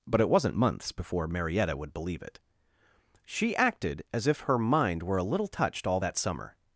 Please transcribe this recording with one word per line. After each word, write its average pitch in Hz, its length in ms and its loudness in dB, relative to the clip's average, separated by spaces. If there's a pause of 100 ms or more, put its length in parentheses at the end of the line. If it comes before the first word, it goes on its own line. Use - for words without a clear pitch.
But 113 140 4
it - 80 4
wasn't 156 280 4
months 101 380 0
before 87 340 -4
Marietta 85 500 0
would 73 160 -10
believe 82 300 -6
it. - 160 -16 (840)
"She 220 320 -2
acted 92 560 0
as 113 140 0
if 147 140 2
her 131 180 2
mind 110 440 2
were 92 140 0
a 90 60 2
little 180 240 -2
touched - 400 -4
all 92 140 2
that 92 180 -2
summer. 58 400 -6 (200)